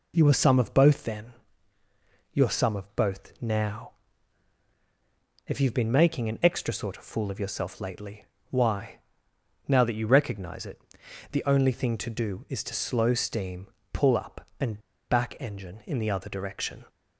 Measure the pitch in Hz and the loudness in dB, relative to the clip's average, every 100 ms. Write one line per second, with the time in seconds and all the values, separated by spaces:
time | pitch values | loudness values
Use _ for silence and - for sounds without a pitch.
0 | _ 170 147 143 147 131 117 - 143 143 | _ 4 4 6 6 4 4 6 6 6
1 | - 107 113 - _ _ _ _ _ _ | -4 -8 -12 -20 _ _ _ _ _ _
2 | _ _ _ 139 123 - 117 101 - - | _ _ _ 0 2 2 0 0 -6 0
3 | 104 95 - - 113 110 107 104 - _ | 0 0 -14 -8 -2 0 0 -4 -12 _
4 | _ _ _ _ _ _ _ _ _ _ | _ _ _ _ _ _ _ _ _ _
5 | _ _ _ _ - 127 135 117 113 127 | _ _ _ _ -8 0 0 0 2 4
6 | 165 - 113 110 - - - - 101 - | 2 2 -4 2 0 2 -6 -4 -6 -8
7 | - 117 104 101 98 - 87 - 95 92 | -8 -4 -4 -4 -6 -4 -6 -6 -10 -8
8 | 104 101 _ _ _ 127 117 101 104 - | -14 -14 _ _ _ 0 0 0 -8 -18
9 | _ _ _ _ _ _ - 135 120 110 | _ _ _ _ _ _ 2 4 4 0
10 | 107 135 - - 90 82 104 - _ - | 4 4 4 -8 -8 -10 -12 -14 _ -20
11 | - - - 143 - 139 135 123 123 113 | -20 -20 -6 -2 2 4 4 2 -2 -2
12 | - 113 110 95 - 139 - - - 120 | -4 -4 -4 -4 -8 -8 -8 -8 -4 0
13 | 113 123 - 107 92 92 95 _ _ - | 2 0 -2 -4 -6 -8 -12 _ _ 2
14 | 139 113 - - - _ 127 107 _ _ | 2 2 -2 -16 -20 _ -4 -4 _ _
15 | _ 120 120 - 117 101 90 101 - 135 | _ 0 0 -8 -10 -10 -12 -14 -6 -4
16 | 107 95 - 98 98 - - - - _ | -2 -2 -4 -8 -8 -8 -10 -10 -18 _
17 | _ | _